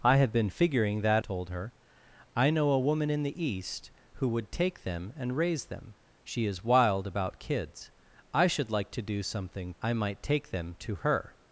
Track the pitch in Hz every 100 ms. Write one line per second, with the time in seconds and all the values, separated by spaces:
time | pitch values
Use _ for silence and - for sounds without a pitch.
0 | 123 139 127 117 104 - 170 135 107 104
1 | 107 110 110 92 87 90 101 _ _ _
2 | - - - 117 139 160 147 135 131 156
3 | 151 147 143 165 160 95 - - - -
4 | _ - 131 117 107 - 180 - - 87
5 | 90 151 123 127 170 160 - 92 - -
6 | _ _ - - 107 90 110 127 117 98
7 | 95 95 92 - - 135 78 - - _
8 | _ - _ 139 175 - 110 107 101 -
9 | 107 101 95 107 95 98 90 - 113 117
10 | 101 101 - 147 - 90 85 87 - 101
11 | 147 127 - - _